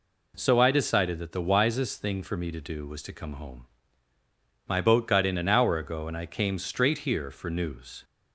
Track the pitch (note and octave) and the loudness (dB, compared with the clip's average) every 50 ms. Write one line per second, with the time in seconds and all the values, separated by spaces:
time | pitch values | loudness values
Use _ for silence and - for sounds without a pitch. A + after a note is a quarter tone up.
0 | _ _ _ _ _ _ - - - - B2 A#2+ B2 C3 C3+ C#3+ B2+ - - G#2 | _ _ _ _ _ _ -14 -2 2 4 6 6 6 6 4 2 0 2 2 2
1 | F#2+ F2+ F2 D#2+ F2 E2 - F#2 E2+ F2 G2 G2+ A2 A#2 A2+ B2+ C3 A#2 - - | 2 0 -2 -4 -6 -6 -4 -4 2 4 4 6 4 4 2 -2 -4 -4 -6 -6
2 | - G#2 G2 F#2+ F2+ - G#2 F2 F2 E2+ D#2+ D#2+ D2 - D#2+ D2+ D2 C#2+ D2+ D2 | -4 -2 -2 -2 -4 -4 -4 -4 -2 -4 -4 -6 -6 -6 -6 -6 -6 -8 -8 -10
3 | - - - - E2 D2+ C#2+ C#2 D2+ C2+ C2 C2 B1+ _ _ _ _ _ _ _ | -10 -12 -10 -8 -8 -8 -8 -8 -10 -10 -12 -14 -18 _ _ _ _ _ _ _
4 | _ _ _ _ _ _ _ _ _ _ _ _ _ - G2 F#2 F2+ A2+ A2 B2 | _ _ _ _ _ _ _ _ _ _ _ _ _ -2 -2 2 6 6 6 6
5 | A2+ - G#2 G2 F#2 F#2+ F#2 F2+ E2+ F#2+ G#2 A#2+ B2+ G#2 E2+ D#2+ D2+ - E2+ D#2 | 4 2 2 2 2 2 0 0 2 4 4 4 4 2 0 -2 -2 -4 -6 -6
6 | D#2 D#2+ E2 E2 E2+ - - - G#2+ G2 G2 F2+ - - - - B2+ C#3 D#3 - | -4 -6 -6 -6 -8 -8 -4 -2 -2 0 0 -4 -6 -6 -2 0 0 0 0 -2
7 | - C#3 A2 D#2+ C#2+ C#2 - - - F2 E2 F2 F2 D#2 C2 A#1+ - - - - | -2 -2 -2 -2 -4 -8 -10 -8 -6 -4 -2 -2 -2 -2 -4 -10 -14 -16 -18 -18
8 | - _ _ _ _ _ | -20 _ _ _ _ _